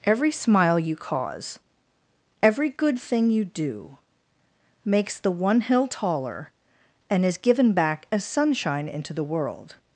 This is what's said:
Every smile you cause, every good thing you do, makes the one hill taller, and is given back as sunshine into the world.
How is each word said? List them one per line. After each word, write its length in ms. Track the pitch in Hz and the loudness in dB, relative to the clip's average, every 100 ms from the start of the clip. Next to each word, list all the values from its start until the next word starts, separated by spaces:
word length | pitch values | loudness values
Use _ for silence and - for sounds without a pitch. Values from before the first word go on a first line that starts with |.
Every 280 | - 220 302 | 2 2 0
smile 480 | - - 202 170 170 | 0 2 4 4 2
you 160 | 165 | 0
cause, 640 | 156 - 139 110 85 - - _ _ _ _ _ _ _ _ | -6 -6 -6 -6 -10 -14 -18 _ _ _ _ _ _ _ _
every 280 | 214 214 294 | 2 2 -4
good 300 | - 302 247 | 0 -2 -2
thing 300 | - 233 226 | -2 0 2
you 160 | 220 | 0
do, 520 | 190 - 151 104 - 139 _ _ _ _ _ _ _ _ | -2 -4 -6 -6 -12 -20 _ _ _ _ _ _ _ _
makes 360 | 202 202 202 - | 0 0 0 -4
the 100 | 196 | -4
one 320 | 175 190 233 | 0 2 2
hill 260 | 220 254 262 | 4 2 2
taller, 640 | - 196 151 131 90 - _ _ _ _ _ _ | -2 -2 -2 -4 -8 -14 _ _ _ _ _ _
and 160 | 185 | 2
is 140 | 185 175 | 2 2
given 360 | 240 240 240 | 2 4 4
back 340 | 180 156 156 - | 4 0 -2 -4
as 140 | 208 | -6
sunshine 600 | - 294 302 254 165 143 151 | -2 0 0 0 -2 -4 -6
into 260 | 147 - | -8 -8
the 100 | 160 | -6
world. 520 | 147 160 135 92 98 - _ | -4 -2 -4 -6 -16 -20 _